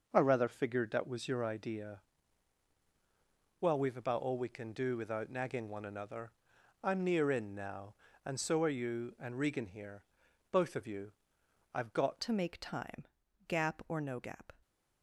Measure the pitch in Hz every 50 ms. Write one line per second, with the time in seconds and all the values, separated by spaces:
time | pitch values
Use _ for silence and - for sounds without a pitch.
0 | _ _ - 208 147 135 135 120 123 120 - - 143 123 120 127 117 107 - 123
1 | - 123 127 113 - - 131 123 117 110 110 107 - 120 110 107 104 104 104 98
2 | _ _ _ _ _ _ _ _ _ _ _ _ _ _ _ _ _ _ _ _
3 | _ _ _ _ _ _ _ _ _ _ _ _ 185 175 156 139 139 131 117 123
4 | 117 131 120 - - 131 131 123 123 117 - - 117 113 104 - 131 127 123 113
5 | 110 104 113 110 110 - 123 127 131 123 - 123 113 104 104 104 104 101 101 101
6 | 104 101 117 113 113 117 _ _ _ _ _ - _ - _ _ - 196 190 190
7 | 180 180 175 160 147 143 139 123 107 101 98 101 101 98 98 98 98 101 - _
8 | - - - _ _ 143 135 123 - - 165 160 165 160 143 123 120 120 117 117
9 | 120 120 - - - 120 120 127 143 151 139 135 117 92 90 107 101 101 101 101
10 | _ _ _ _ _ _ _ _ _ _ - 185 175 - - 131 101 113 101 98
11 | 101 104 _ _ _ _ _ _ _ _ _ _ _ _ - 127 123 110 _ -
12 | 139 - - _ - - 226 196 175 165 - - - - - 131 - - - -
13 | - _ _ _ _ _ _ _ _ - 175 165 156 156 - - - - 170 156
14 | 147 139 127 123 - 110 - - - - - - _ _ _ _ _ _ _ _